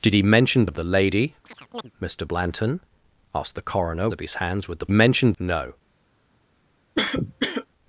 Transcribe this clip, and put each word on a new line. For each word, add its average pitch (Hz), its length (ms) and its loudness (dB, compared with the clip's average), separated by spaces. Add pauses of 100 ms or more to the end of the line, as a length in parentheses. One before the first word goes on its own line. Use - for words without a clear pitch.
"Did 104 140 2
he 101 80 4
mention 117 420 4
of 78 100 -4
the 85 100 -6
lady, 98 500 2 (680)
Mister 85 240 -8
Blanton?" 90 580 -4 (540)
asked - 200 -6
the - 60 -10
coroner, 87 500 -2
of 87 80 -8
his 82 160 -8
hands 92 320 -4
with 85 140 -10
the - 100 -6
mention. 113 480 4
"No." 82 360 -4 (2250)